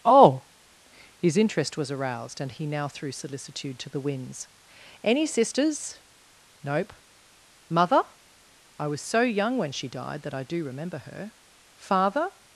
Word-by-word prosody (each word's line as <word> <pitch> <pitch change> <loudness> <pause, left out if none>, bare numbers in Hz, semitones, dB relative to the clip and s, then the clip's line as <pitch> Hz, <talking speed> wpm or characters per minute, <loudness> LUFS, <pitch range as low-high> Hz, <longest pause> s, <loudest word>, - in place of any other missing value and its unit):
"Oh!" 230 - +10 0.7
His 175 +1 +2
interest 200 - +2
was 150 -2 -3
aroused, 130 -2 -5
and 135 -2 -6
he 125 +8 -8
now 145 -1 -3
threw 140 +1 -8
solicitude 135 +1 -9
to 145 - -9
the 145 - -5
winds. 135 - -6 0.6
"Any 245 +10 +4
sisters?" 285 +3 0 0.6
"Nope." - - -2 0.8
"Mother?" 180 - +5 0.8
"I - - -3
was 150 -2 -4
so 230 - +2
young 235 0 +2
when 200 - -1
she 135 +1 -5
died 145 +4 -9
that 145 - -8
I 135 0 -5
do 170 +6 -4
remember 155 +4 -8
her." 195 - -13 0.4
"Father?" 200 - +2
155 Hz, 145 wpm, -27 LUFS, 135-220 Hz, 0.8 s, Oh